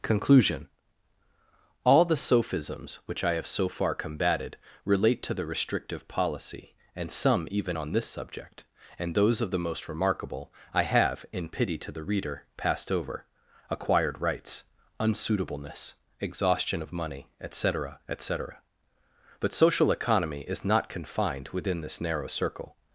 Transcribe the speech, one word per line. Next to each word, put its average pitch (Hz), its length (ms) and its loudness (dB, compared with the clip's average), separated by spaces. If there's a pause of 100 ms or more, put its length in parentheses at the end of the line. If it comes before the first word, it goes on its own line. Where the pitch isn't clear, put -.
CONCLUSION. 104 640 4 (1160)
All 143 220 8
the 165 100 2
Sophisms - 880 0
which - 180 -4
I 87 100 2
have 82 120 -2
so 92 240 0
far 92 240 -2
combated, 80 640 -2 (260)
relate 104 400 4
to - 120 -4
the 87 100 -4
restrictive 80 640 -4
policy; - 680 -4 (220)
and 87 160 -4
some 101 400 2
even 92 260 -2
on 78 160 -4
this 113 140 0
subject, - 580 -10 (340)
and 87 160 -4
those 107 280 4
of 92 100 -2
the 92 60 0
most 85 320 -4
remarkable, 78 640 -2 (200)
I 90 100 2
have, 90 500 2
in 87 160 -4
pity 92 300 -2
to - 120 -6
the 78 120 -8
reader, 80 400 -4 (120)
passed - 340 -2
over: 82 360 -2 (440)
acquired 82 520 0
rights; 80 420 -2 (380)
unsuitableness; 92 960 -2 (260)
exhaustion 92 600 0
of 78 120 -8
money, 78 340 -6 (160)
et 87 120 -8
cetera, 80 440 -2 (100)
et - 140 -6
cetera. - 360 -6 (840)
But 101 140 0
Social 160 360 6
economy 85 520 0
is - 220 -4
not 101 260 2
confined 78 580 -4
within 90 320 -2
this 78 200 -6
narrow 80 280 -2
circle. - 500 -4 (200)